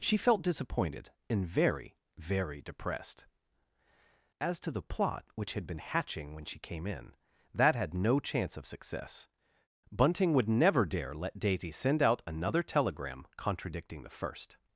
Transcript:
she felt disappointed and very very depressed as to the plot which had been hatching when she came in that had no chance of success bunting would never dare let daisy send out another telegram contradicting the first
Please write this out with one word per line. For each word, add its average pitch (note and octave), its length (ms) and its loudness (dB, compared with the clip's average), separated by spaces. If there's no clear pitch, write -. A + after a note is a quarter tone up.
she - 160 2
felt G#3 240 4
disappointed B2+ 720 0
and G2+ 160 2
very E2+ 500 0
very D#2+ 440 -2
depressed - 680 -6
as E3+ 200 -2
to - 100 -2
the G#2+ 100 -2
plot - 440 -2
which - 180 -4
had F#2 140 -4
been E2 100 -4
hatching D#2+ 560 -4
when D#2 100 -10
she - 140 -10
came E2 300 -6
in B1+ 280 -8
that C#3+ 220 4
had F#2 180 -2
no G#2+ 260 4
chance G#2 380 -2
of - 80 -10
success - 640 -8
bunting D#3+ 420 4
would A#2+ 160 4
never C3 380 6
dare D2 260 -4
let E2+ 240 -6
daisy F#2 320 0
send C#3+ 320 2
out A#2+ 240 4
another E2+ 380 0
telegram D2+ 640 -2
contradicting E2 640 -4
the A#1+ 80 -14
first - 480 -8